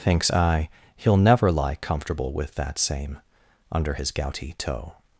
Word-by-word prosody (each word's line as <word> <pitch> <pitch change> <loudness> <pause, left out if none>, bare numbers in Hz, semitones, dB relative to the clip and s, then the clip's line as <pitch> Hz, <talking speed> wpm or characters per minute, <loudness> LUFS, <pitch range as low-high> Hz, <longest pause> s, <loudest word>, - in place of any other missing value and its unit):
Thinks 90 -2 +3
I, 85 -2 +2 0.3
he'll 105 -3 +4
never 105 -1 +7
lie 75 -1 -1
comfortable 65 -4 -4
with 75 0 -6
that - - -6
same 70 -1 -1 0.5
under 75 -3 -2
his 70 0 -3
gouty - - -6
toe. - - -7
80 Hz, 150 wpm, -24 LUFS, 70-90 Hz, 0.5 s, never